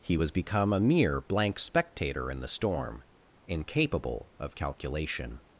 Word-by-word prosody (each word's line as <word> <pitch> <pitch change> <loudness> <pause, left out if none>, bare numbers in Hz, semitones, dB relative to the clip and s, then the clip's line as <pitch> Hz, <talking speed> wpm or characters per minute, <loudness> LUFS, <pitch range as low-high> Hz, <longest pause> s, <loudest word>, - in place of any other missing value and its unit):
He 85 - +1
was 80 -2 +1
become 100 +3 +1
a 95 - +3
mere 110 - +5
blank 100 +6 0
spectator 70 - 0
in 65 - -7
the 65 - -7
storm, - - -1 0.4
incapable 85 - -1
of - - -8
calculation. 75 -5 -4
90 Hz, 140 wpm, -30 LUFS, 70-105 Hz, 0.4 s, mere